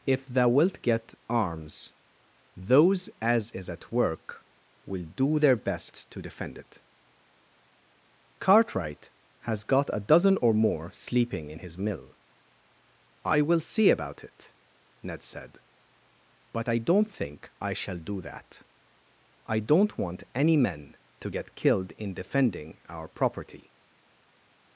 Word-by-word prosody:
If 135 0 0
thou 125 -1 +3
wilt 150 +10 +3
get 115 -2 0 0.2
arms 85 -10 -3 0.6
those 155 - +5
as 115 -1 +1
is 95 -3 -8
at 85 0 -10
work 115 -9 -2 0.4
will 95 -3 -6
do 135 - 0
their 145 -4 +6
best 100 -6 -5
to - - -9
defend - - -9
it. - - -18 1.6
Cartwright 140 - +3 0.3
has 110 -2 -2
got 135 +5 +2
a 105 - -2
dozen 175 - +5
or 115 -2 +5
more 105 -6 +1
sleeping 120 -10 -2
in 75 +1 -11
his 90 -2 -11
mill." 105 +1 -5 1.1
"I 150 -1 +3
will 165 +2 +3
see 220 +6 +4
about 70 -3 0
it," - - -18 0.5
Ned - - -8
said, - - -5 0.9
"but 115 0 -4
I 115 0 +2
don't 190 - +3
think 75 - -9
I - - -2
shall 90 - -4
do 95 +3 -6
that. - - -14 0.8
I 110 0 0
don't 165 - +3
want 90 0 -5
any 155 +5 +4
men 75 - -1 0.2
to - - -6
get - - -7
killed 95 0 +1
in 100 -3 -7
defending 95 - -1
our 80 -1 -10
property." - - -4
115 Hz, 135 wpm, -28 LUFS, 90-140 Hz, 1.6 s, their